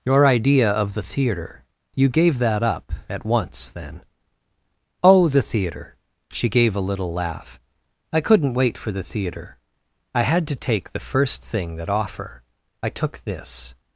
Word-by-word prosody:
"Your 135 +2 +5
idea 130 -2 +4
of 100 -1 -1
the 110 - -4
theatre 115 -12 -4 0.3
you 135 0 +3
gave 160 0 +3
that 115 -2 +1
up 115 -7 -2 0.2
at - - -7
once, - - 0
then?" - - -13 1.0
"Oh, 185 -2 +8
the 140 -2 +3
theatre!" 95 -7 -5 0.4
She 120 - 0
gave 115 -2 +3
a - - -1
little 95 -2 -3
laugh. 85 -7 -6 0.5
"I 160 - +3
couldn't 145 - +3
wait 125 -2 +1
for 110 - -5
the 95 -1 -5
theatre. 95 -2 -7 0.6
I 120 - +3
had 165 +4 +1
to 145 - 0
take 115 -7 -1
the - - -5
first 135 0 +1
thing 85 -7 -5
that 85 +2 -8
offer; 100 - -4 0.4
I - - -2
took - - -3
this." 60 -1 -4
110 Hz, 165 wpm, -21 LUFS, 90-135 Hz, 1.0 s, Oh